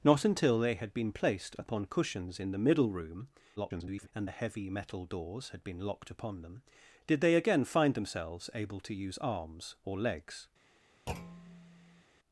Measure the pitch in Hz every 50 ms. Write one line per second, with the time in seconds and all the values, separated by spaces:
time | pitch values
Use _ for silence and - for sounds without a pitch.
0 | - 147 147 139 - 214 196 - 160 135 117 113 117 120 113 - 117 101 - 120
1 | 117 107 101 - - 151 104 92 - - - - 98 - 117 104 101 - - -
2 | - - - 98 90 90 90 - 95 95 95 98 107 135 170 160 127 110 95 90
3 | 82 80 82 92 127 - _ _ _ _ _ 104 101 - - 85 85 92 95 101
4 | - - _ 110 104 95 - - 120 110 - 110 98 92 95 101 92 - - 95
5 | 90 90 104 90 82 82 98 120 131 - - 87 _ 101 90 85 98 104 - _
6 | - - - - - 110 98 90 82 82 90 117 _ _ _ - - - - _
7 | _ - 160 139 180 170 170 170 170 220 196 147 120 - - 165 156 143 131 120
8 | 104 - - 92 82 82 85 87 - - - 113 107 101 104 95 - - 110 95
9 | 98 95 90 - - 131 107 90 82 80 80 82 - - - _ _ 95 98 95
10 | 113 120 92 76 - - - - - _ _ _ _ _ _ _ _ _ _ _
11 | _ - - - - - - - - - - - - - - - - - _ _
12 | _ _ _ _ _ _